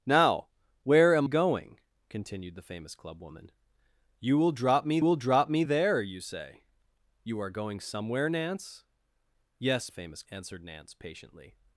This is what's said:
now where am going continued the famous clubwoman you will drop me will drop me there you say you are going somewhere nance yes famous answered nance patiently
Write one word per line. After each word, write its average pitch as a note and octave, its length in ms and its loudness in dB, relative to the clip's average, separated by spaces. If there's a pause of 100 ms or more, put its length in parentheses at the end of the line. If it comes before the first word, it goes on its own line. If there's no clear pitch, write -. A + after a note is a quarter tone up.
now C3 420 4 (360)
where D#3+ 320 8
am C#3+ 120 2
going D3 560 0 (300)
continued F#2+ 460 -8
the F2+ 60 -14
famous F2 340 -14
clubwoman E2 560 -16 (680)
you C3 180 2
will E3 140 4
drop C3 340 2
me D#3 160 0
will E3+ 140 4
drop C3 340 2
me D#3 140 0
there D3+ 400 0
you F#2 180 -8
say D#2 440 -12 (600)
you A2+ 160 -4
are G2 100 -6
going G#2 300 -6
somewhere A#2+ 500 -2
nance E3 540 -6 (760)
yes B2+ 340 -2
famous E2 420 -14
answered F#2 320 -12
nance D#2+ 300 -16
patiently - 640 -18 (180)